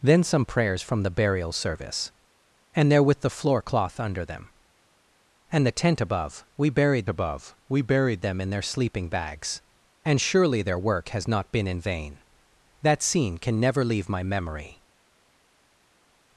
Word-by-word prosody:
Then 155 +6 +7
some 160 -6 +2
prayers 110 -4 0
from 110 -6 -2
the 100 - -1
Burial 90 -3 +1
Service: - - -3 0.6
and 150 -2 +5
there 145 -1 +8
with 145 0 +3
the - - +1
floor - - +1
cloth - - -2
under 95 -6 -4
them - - -13 1.0
and 150 -4 +3
the 120 - +4
tent 170 +3 +2
above - - -3
we 145 +1 +3
buried 145 -5 +3
above - - -5
we 135 +1 +2
buried 135 -8 +2
them 95 -2 -3
in 95 +1 -4
their 100 -1 -3
sleeping 110 -2 -2
bags 80 -4 -5 0.4
and 145 -5 +3
surely 165 - +4
their 90 -3 -2
work 100 -2 -1
has 105 -3 -5
not 105 -4 -1
been 110 -5 0
in 90 -1 -4
vain. 80 -6 -6 0.6
That 150 -1 +4
scene 125 - +1
can 110 +3 -1
never 130 +1 +3
leave 105 -6 -1
my 90 -3 -3
memory. 85 -6 -6
110 Hz, 165 wpm, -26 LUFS, 95-140 Hz, 1.0 s, there